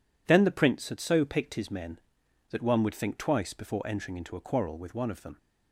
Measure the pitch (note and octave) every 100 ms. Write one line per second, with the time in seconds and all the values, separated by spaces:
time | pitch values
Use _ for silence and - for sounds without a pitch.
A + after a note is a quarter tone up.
0 | _ _ - F3 G3 - D3 - - G#2+
1 | - E3 C#3+ D#3 - - G2+ F#2 E2+ E2+
2 | _ _ _ _ _ A2+ A#2 A#2 G#2+ -
3 | G#2+ - - C3+ F#2 - G#2 G#2 - G2+
4 | - F2+ E2 F2+ - C3+ F2 D#2 F2 A2+
5 | B2 F#2 - D2 _ _ _